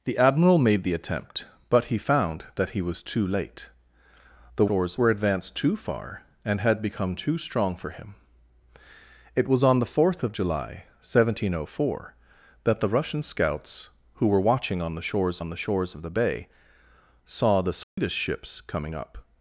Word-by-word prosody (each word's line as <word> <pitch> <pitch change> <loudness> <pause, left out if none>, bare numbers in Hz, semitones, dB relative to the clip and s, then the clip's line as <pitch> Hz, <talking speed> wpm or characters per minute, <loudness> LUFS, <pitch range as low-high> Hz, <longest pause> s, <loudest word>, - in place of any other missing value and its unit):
The - - -3
admiral 160 +8 +7
made 110 - +4
the 90 -1 -1
attempt, 85 - -5 0.2
but 120 0 +5
he 115 -2 -2
found 100 - +1
that - - -1
he 100 - -2
was 85 -1 -5
too 110 -4 -1
late. 95 -1 -4 0.9
The - - +5
shores 95 -4 0
were 120 -2 +5
advanced 100 -3 0
too - - +1
far, - - -9 0.2
and 105 0 0
had 110 0 +2
become 100 -3 -3
too 150 - -2
strong 105 - -1
for - - -9
him. 105 -1 -16 1.2
It - - +3
was 130 0 +3
on 130 -1 +7
the 120 - +1
fourth 165 -1 +2
of 110 - -2
July, 90 -8 -4 0.2
seventeen 110 -5 +2
oh 80 -2 -4
four, - - -4 0.5
that 115 -1 +2
the 110 - +2
Russian 150 +6 0
scouts, - - -2 0.3
who - - +1
were 100 -2 +4
watching 105 -5 +1
on 80 -1 -5
the 85 - -4
shores 90 -4 -1
on 85 0 -7
the 85 - -5
shores 95 -4 -1
of 75 - -14
the 85 0 -9
bay, - - -1 0.8
saw 100 -4 +3
the 90 -1 -2
Swedish - - -2
ships - - -2
coming 80 +2 -7
up. 75 - -12
105 Hz, 180 wpm, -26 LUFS, 90-120 Hz, 1.2 s, admiral